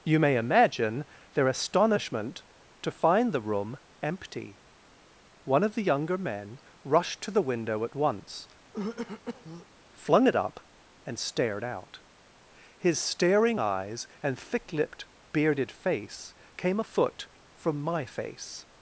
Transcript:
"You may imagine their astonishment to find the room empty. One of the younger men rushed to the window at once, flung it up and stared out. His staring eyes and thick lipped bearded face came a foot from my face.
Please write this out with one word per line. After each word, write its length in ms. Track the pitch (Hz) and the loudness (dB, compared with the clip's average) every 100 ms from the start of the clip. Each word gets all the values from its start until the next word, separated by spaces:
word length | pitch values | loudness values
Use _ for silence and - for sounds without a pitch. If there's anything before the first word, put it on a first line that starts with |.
"You 160 | - 156 | 2 4
may 160 | 147 | 4
imagine 680 | 127 117 196 233 - 110 117 - - - | 4 4 4 4 2 -2 -2 -8 -16 -6
their 120 | - 131 | 0 2
astonishment 920 | 131 - 185 220 208 - 120 110 175 - - - - | 0 0 2 4 2 -2 -6 -6 -10 -20 -20 -20 -8
to 80 | - | -8
find 440 | - 165 196 247 | 0 4 4 2
the 80 | 147 | 0
room 360 | 107 104 101 131 - - | 0 -2 -2 -10 -16 -8
empty. 580 | 147 180 - 123 110 98 - - - - - - - _ | -6 -6 -10 -12 -12 -16 -20 -20 -20 -20 -20 -20 -20 _
One 200 | - 135 | 0 2
of 120 | 214 | 2
the 80 | 220 | 0
younger 340 | 185 143 156 185 | 0 0 0 -4
men 420 | 175 104 101 123 - - | -4 -6 -10 -16 -20 -18
rushed 380 | 139 156 175 - | 2 2 2 -10
to 100 | - | -2
the 100 | 202 | 0
window 420 | 139 120 113 107 | 0 -2 -2 -2
at 100 | 117 | -4
once, 540 | 139 147 101 - - - - - 226 202 233 233 214 - - 160 170 - - - | 0 -2 -2 -12 -18 -18 -20 -12 -8 -6 -8 -12 -10 -12 -14 -16 -18 -20 -20 -20
flung 340 | - - 175 135 | -12 4 6 6
it 80 | |
up 260 | 104 95 - - - - - - | 2 -2 -8 -20 -20 -20 -16 -10
and 120 | 117 | -8
stared 440 | - - 120 104 | -6 0 0 0
out. 380 | 120 104 95 - - - - _ - - - - | -6 -8 -12 -20 -20 -20 -20 _ -20 -20 -20 0
His 200 | 180 156 | 0 0
staring 600 | - - 180 208 226 214 | -4 2 4 6 4 2
eyes 500 | 107 95 98 117 - - | 0 0 -4 -10 -12 -6
and 180 | 143 131 | -4 -4
thick 320 | - 240 - | -6 -6 -4
lipped 340 | 151 - - - - - | -2 -2 -4 -20 -20 -4
bearded 380 | 151 156 139 117 | 2 2 2 -2
face 640 | - 190 135 107 - - - - - | -2 -2 -2 -4 -14 -16 -20 -20 -4
came 220 | 185 202 | -2 -2
a 60 | |
foot 440 | - - 156 - - - - | -2 0 0 0 -18 -18 -20
from 260 | - 165 147 | -4 -4 -2
my 240 | 151 170 | -2 -4
face. 600 | 123 - 113 - - - - - | -4 -6 -8 -10 -14 -16 -18 -20